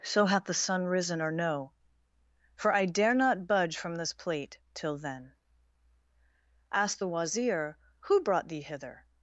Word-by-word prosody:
So 205 0 +4
hath 195 -2 +3
the 180 - -3
sun 185 +1 +1
risen 180 -2 0
or 155 0 0
no?; 155 -5 -3 0.8
for 210 -1 +2
I 200 -2 +4
dare 210 +6 +4
not 255 -7 +3
budge 180 -4 +2
from 170 -1 -6
this 165 -2 -3
plate 155 -6 -6 0.2
till 150 -3 -5
then." 135 -2 -10 1.4
Asked 205 0 +1
the 195 - -3
Wazir, 170 -2 -1 0.3
"Who 400 -2 +4
brought - - +1
thee 160 -3 -8
hither?" 145 - -12
175 Hz, 155 wpm, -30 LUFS, 155-200 Hz, 1.4 s, So